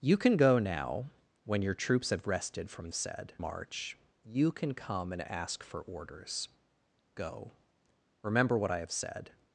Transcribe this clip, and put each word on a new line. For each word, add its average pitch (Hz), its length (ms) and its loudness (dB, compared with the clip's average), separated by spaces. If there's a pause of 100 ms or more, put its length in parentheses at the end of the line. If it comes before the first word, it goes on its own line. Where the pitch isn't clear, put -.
You 160 140 6
can 240 180 6
go 135 220 8
now; 87 540 -2 (340)
when 104 160 2
your 98 140 2
troops - 340 2
have 95 160 0
rested 90 460 -2
from 85 220 -10
said - 440 -8
march, 85 600 -8 (280)
you 131 260 2
can 151 240 -4
come 92 380 -4
and 87 100 -4
ask 85 400 -6
for - 200 -8
orders. 78 680 -10 (640)
Go, - 380 -8 (720)
remember 117 340 4
what 101 140 2
I 90 80 0
have 82 100 -8
said." - 400 -8 (240)